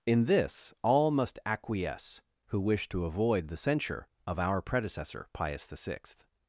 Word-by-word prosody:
In 115 0 +6
this - - +2
all 150 +2 +6
must 130 -5 +1
acquiesce 110 -3 -3 0.3
who 105 - -1
wish 105 -1 +1
to 90 -3 -2
avoid 95 0 +1
the 85 - -7
censure 145 - 0 0.2
of 90 0 -3
Our 95 +2 +2
predecessor 115 +1 -3
Pius 70 -2 -4
the - - -12
Sixth. - - -8
105 Hz, 155 wpm, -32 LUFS, 90-115 Hz, 0.3 s, In